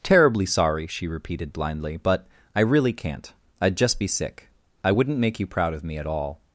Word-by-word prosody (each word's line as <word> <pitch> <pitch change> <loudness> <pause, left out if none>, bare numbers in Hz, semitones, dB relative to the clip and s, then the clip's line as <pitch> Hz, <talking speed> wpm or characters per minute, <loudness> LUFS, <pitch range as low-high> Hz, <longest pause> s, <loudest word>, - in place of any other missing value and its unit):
"Terribly 130 - +7
sorry," 80 -4 +1
she 85 - -6
repeated 80 -1 -7
blindly, 75 0 -5
"but 95 +1 0 0.3
I 105 - +4
really 125 +2 +4
can't. 75 -10 -9 0.3
I'd 95 0 +2
just 125 0 +3
be 100 - -1
sick. - - -3 0.3
I 95 - +4
wouldn't 130 +7 +2
make 115 -2 0
you 100 - -1
proud 85 -3 -1
of 80 - -10
me 80 -2 -7
at 75 - -7
all." 75 -1 -5
90 Hz, 200 wpm, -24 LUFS, 80-110 Hz, 0.3 s, Terribly